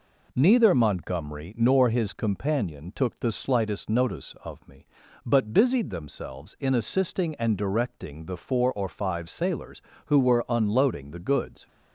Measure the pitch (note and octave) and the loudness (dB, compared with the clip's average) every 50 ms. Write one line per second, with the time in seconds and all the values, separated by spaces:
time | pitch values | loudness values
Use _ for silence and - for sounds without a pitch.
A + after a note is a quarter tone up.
0 | _ _ _ _ _ _ _ B2+ C#3 F3+ A3+ B3 A#3 G#3 E3 B2+ A#2 G#2+ G2 F#2 | _ _ _ _ _ _ _ 2 4 6 6 6 6 6 6 4 4 2 2 -2
1 | - - F#2 E2+ D2+ D2 D2+ D2 D#2 F2+ A2 A#2+ A#2 B2 C3+ C3+ B2+ A#2 A2 B2 | -2 -4 -4 -4 -4 -4 -6 -8 -8 -8 -2 2 2 4 4 4 4 4 2 0
2 | A2 G2+ - - - G#2 G2 - - C#3+ D#3 C#3 A2 E2+ D2+ C#2+ D2+ F2+ - - | -2 -2 -4 -4 -2 -2 -2 -2 -2 -2 0 0 -2 -4 -6 -8 -10 -10 -2 -2
3 | C3+ A#2+ _ _ - A#2 G#2+ - - - C3 A#2 A2+ G2+ G#2 - - - A2 B2 | -2 -2 _ _ -4 -4 -4 -4 -2 0 2 2 2 0 -2 -6 -4 -2 0 0
4 | B2+ A#2+ F#2+ C#2 - - - - - E2 D2+ - _ - C#2 D2 - _ _ - | 0 0 -2 -8 -10 -14 -18 -12 -10 -10 -10 -10 _ -20 -20 -20 -20 _ _ -20
5 | - - - - _ A#2 C#3+ C3+ G#2+ G#2+ A2 F3+ B3 B3 C4 B3 G3 A#2+ F#2+ E2+ | -20 -20 -20 -14 _ 2 2 2 2 4 2 4 4 4 2 -2 -2 -2 -4 -6
6 | D2+ D2+ - - D#2+ C#2+ C2+ C2+ D#2 - - _ C#3 C3+ C3+ A#2+ G#2+ - - F#3+ | -6 -8 -10 -10 -10 -8 -8 -12 -14 -16 -12 _ 0 0 2 0 0 0 -2 -2
7 | F#3+ - - - F3+ D#3+ D#3 - A#2 A#2 G#2+ F#2 G#2 G2 G2 A2 A#2+ - _ _ | -2 0 -2 -4 -2 -2 -2 -2 0 0 0 0 0 0 0 0 -2 -2 _ _
8 | - D#2 C#2+ D#2 D#2+ D#2+ F#2 F2 - - C3 B2 B2 B2+ - G2+ G2 F#2 - - | -10 -10 -8 -8 -6 -8 -8 -8 -4 -2 0 0 0 0 0 -2 -4 -6 -4 -4
9 | G2+ F#2+ F2 E2+ E2+ E2+ - - F3 F#3+ E3+ F#2+ C2 B1 - - _ - - - | -4 -2 -2 -4 -6 -8 -6 -4 -2 -2 -2 -4 -8 -12 -16 -20 _ -20 -20 -20
10 | _ - D3 C#3+ B2+ B2+ B2 A#2+ - - A#2+ A#2 A2 G#2 G#2+ B2 C#3+ C3 F#2 D2 | _ 2 2 4 4 4 2 2 2 0 0 0 2 2 2 2 2 2 0 -4
11 | C2+ C#2+ D#2+ F2 F2+ B2 C#3 C3 D#2 B1+ A#1+ - - _ _ _ _ _ | -10 -10 -10 -8 -2 0 0 0 -2 -4 -12 -20 -20 _ _ _ _ _